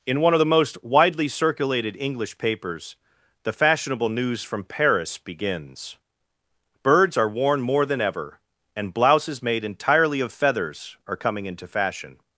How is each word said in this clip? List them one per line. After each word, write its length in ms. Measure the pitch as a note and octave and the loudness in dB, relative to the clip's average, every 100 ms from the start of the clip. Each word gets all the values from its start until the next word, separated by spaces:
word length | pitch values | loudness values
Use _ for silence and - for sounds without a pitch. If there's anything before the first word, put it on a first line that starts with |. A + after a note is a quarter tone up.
| - | -2
In 120 | C3+ | 2
one 140 | E3 | 4
of 60 | E3 | 4
the 80 | |
most 360 | D#3 D#3+ D3 - | 4 4 2 -4
widely 460 | A#2 C#3 F3 D#3 D3 | 2 4 4 2 -4
circulated 680 | - D#3+ D3+ C3+ B2+ A2 G2 | 0 -2 0 -2 0 -2 -4
English 400 | C#3 B2+ G#2+ - | -6 -4 -6 -4
papers 580 | A#2 A2 F#2 D#2+ - - _ _ _ _ | -4 -2 -6 -10 -12 -20 _ _ _ _
the 80 | - | -8
fashionable 560 | - D3+ D#3 - B2 A2+ | 2 2 2 -2 -2 -2
news 360 | A2+ B2 - | -2 -4 -4
from 200 | - G#2 | -6 -8
Paris 540 | F#2+ - D3 G2+ D#2+ - | -8 0 2 2 -2 -12
begins: 800 | - E2 G2+ F2 C#2 C2 - - _ _ _ _ _ _ _ _ | -14 -6 -4 -4 -8 -16 -18 -18 _ _ _ _ _ _ _ _
"Birds 340 | C3 E3 F#3+ B2+ | 4 4 4 2
are 100 | A2 | 0
worn 320 | G#2+ C#3 C#3+ | 0 0 0
more 260 | B2 C#3+ | 0 0
than 140 | C#3+ C3+ | 0 0
ever, 400 | G#2 E2+ C#2+ - _ _ _ - | -2 -2 -10 -14 _ _ _ -8
and 160 | G2+ | -6
blouses 500 | A#2 B2 D3+ - C3 | 2 4 4 2 -6
made 220 | A#2+ A2+ | -2 -2
entirely 560 | G#2+ F#2+ - D#3 D#3 C#3+ | -4 -4 2 4 4 0
of 100 | A#2+ | -4
feathers 640 | - C#3+ A#2 E2 C#2+ - - | 0 0 0 -4 -8 -18 -18
are 120 | - F#2+ | -10 -2
coming 280 | A#2 G#2 | -2 -2
into 220 | G2 F2+ F2+ | -8 -10 -6
fashion." 520 | G#2+ F#2+ - C#2+ C2 _ | -2 -2 -4 -16 -20 _